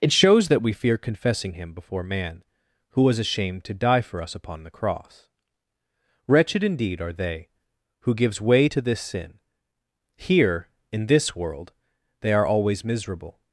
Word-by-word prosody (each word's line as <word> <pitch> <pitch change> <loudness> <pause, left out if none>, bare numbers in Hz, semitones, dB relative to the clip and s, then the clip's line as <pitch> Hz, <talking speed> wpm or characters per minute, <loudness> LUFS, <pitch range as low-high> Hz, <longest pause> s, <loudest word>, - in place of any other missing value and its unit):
It 150 - +3
shows 200 +6 +7
that 150 -6 +3
we 115 -2 0
fear 115 +2 0
confessing 110 -4 -3
Him 85 -1 -13
before 90 +1 -9
man 90 -2 -6 0.5
who 130 - +2
was 125 -4 +4
ashamed 95 -3 -3
to - - -8
die 120 +5 +3
for 90 -6 -10
us 85 0 -10
upon 80 -2 -13
the 80 - -18
cross. - - -7 1.0
Wretched 160 +9 +4
indeed 115 - -2
are 85 +1 -7
they 85 -2 -7 0.5
who 120 - 0
gives 110 -3 0
way 125 +6 +6
to 150 -1 0
this 120 -4 -2
sin. - - -9 0.8
Here, 90 - +2 0.2
in 110 0 -4
this 150 +1 +3
world, 85 -2 -9 0.5
they 110 - 0
are 105 0 +4
always 105 -1 0
miserable. 105 -6 -7
105 Hz, 165 wpm, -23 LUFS, 90-125 Hz, 1.0 s, shows